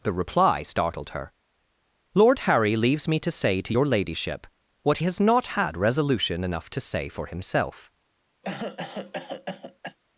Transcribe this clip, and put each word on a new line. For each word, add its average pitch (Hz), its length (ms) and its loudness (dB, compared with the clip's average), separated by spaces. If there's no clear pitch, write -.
The 101 100 0
reply 90 500 2
startled 78 480 -2
her: 67 200 -8
"Lord 226 340 4
Harry 113 260 4
leaves 123 320 2
me 156 120 2
to - 100 -2
say 98 320 0
to - 120 -4
your 123 140 2
ladyship, 85 600 -2
what 147 180 2
has 175 180 -2
not 226 380 2
had 156 220 -2
resolution 110 680 2
enough 87 240 -4
to - 120 -6
say 73 280 -2
for 78 160 -8
himself." 85 680 -4